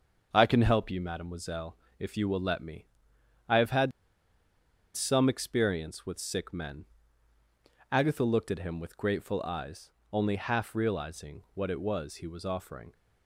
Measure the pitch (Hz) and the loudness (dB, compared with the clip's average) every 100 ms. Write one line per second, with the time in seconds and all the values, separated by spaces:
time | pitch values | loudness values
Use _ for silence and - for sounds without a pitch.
0 | _ _ _ 104 117 123 110 110 - 92 | _ _ _ 6 8 6 6 4 2 -4
1 | 87 85 85 87 87 82 82 - _ _ | -4 -6 -8 -10 -8 -8 -8 -14 _ _
2 | 98 107 101 95 92 87 80 78 _ _ | -6 0 0 2 0 -2 -4 -14 _ _
3 | _ _ _ _ - 117 113 131 135 - | _ _ _ _ 2 4 6 4 2 -2
4 | _ _ _ _ _ _ _ _ _ - | _ _ _ _ _ _ _ _ _ -8
5 | - 135 131 - - 123 107 87 78 - | 0 4 4 2 -2 2 2 2 -6 -10
6 | - 87 - 95 - 87 73 71 - _ | -10 -8 -4 -6 -4 -8 -8 -10 -18 _
7 | _ _ _ _ _ _ _ _ _ 131 | _ _ _ _ _ _ _ _ _ 2
8 | 147 - 120 113 - 87 90 82 82 - | 2 2 2 2 0 -4 -4 -6 -8 -4
9 | 104 95 - 101 - 85 67 - - _ | -2 -2 -2 -4 -2 -6 -8 -12 -20 _
10 | _ 107 104 98 - 117 - 110 113 90 | _ 0 0 0 -2 -2 -2 -2 0 -2
11 | 73 - 76 69 _ - 95 82 98 98 | -6 -12 -14 -16 _ -6 -4 -2 -2 -4
12 | 76 - 85 85 95 92 - 65 57 _ | -6 -10 -12 -8 -6 -6 -6 -16 -16 _
13 | _ _ | _ _